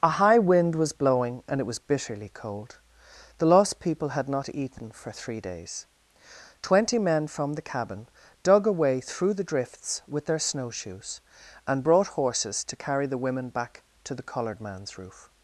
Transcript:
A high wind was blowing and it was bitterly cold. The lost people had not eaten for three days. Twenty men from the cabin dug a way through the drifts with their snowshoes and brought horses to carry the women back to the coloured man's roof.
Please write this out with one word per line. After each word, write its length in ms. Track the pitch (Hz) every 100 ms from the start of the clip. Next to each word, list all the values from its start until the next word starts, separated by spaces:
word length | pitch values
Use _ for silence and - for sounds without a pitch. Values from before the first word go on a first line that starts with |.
A 140 | 165 156
high 220 | 202 233
wind 340 | 185 180 170
was 200 | 160 156
blowing 500 | - 139 127 120 123 -
and 140 | 139
it 60 | 113
was 100 | 113
bitterly 520 | - 139 - 104 104
cold. 500 | - 110 101 117 - _ _ - - - _
The 60 |
lost 360 | 160 180 202 -
people 300 | 175 156 147
had 200 | 139 139
not 260 | 139 135 -
eaten 360 | 135 - 113
for 200 | - 117
three 300 | - - 113
days. 460 | 98 87 92 - - _ _ _ - - - _
Twenty 360 | - 190 226 233
men 300 | 185 156 151
from 280 | - 147 147
the 120 | -
cabin 400 | 127 110 101 113 _ - _
dug 240 | 180 202 208
a 60 |
way 300 | 180 143 131
through 320 | - - 185
the 140 | 202 180
drifts 540 | 143 120 - - - -
with 160 | 147
their 160 | - 160
snowshoes 800 | - 143 123 - 107 95 - - _ - - - -
and 160 | 135
brought 320 | 139 175 196 -
horses 480 | 131 - 107 -
to 140 | - -
carry 300 | - 139 139
the 120 | 131
women 300 | 131 127 127
back 340 | 123 120 - _ _
to 100 | -
the 100 | 123
coloured 380 | - 131 113 104
man's 360 | 107 95 98 -
roof. 320 | 92 - - _